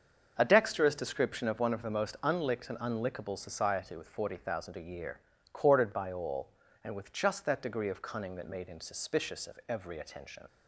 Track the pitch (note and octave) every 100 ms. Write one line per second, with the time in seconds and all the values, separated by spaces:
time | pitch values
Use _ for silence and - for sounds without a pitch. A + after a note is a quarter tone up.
0 | _ _ _ - A#2+ G3 E3 - D3+ C#3+
1 | B2+ - B2 - A2+ G#2+ A#2 A2+ A2+ G#2+
2 | G#2+ - C#3+ F3 C#3+ A#2+ - A#2 A#2+ A2+
3 | B2 - G#2 G2 - - G#2 G2 F#2 E2
4 | E2 - G#2 F2+ - E2 F2+ F#2 E2 F2
5 | D#2 - _ _ _ - D3+ C#3 A2 G2+
6 | F#2 F2+ E2 C2+ - _ _ _ A2+ G2+
7 | G2+ - G3 F#3+ - C3+ B2 A2 G#2 F#2
8 | - A2+ F#2+ F2+ - F#2+ F2+ E2 - -
9 | - D#3 - E2 - - - A2+ F#2 D#2+
10 | D2 - C#2 - - _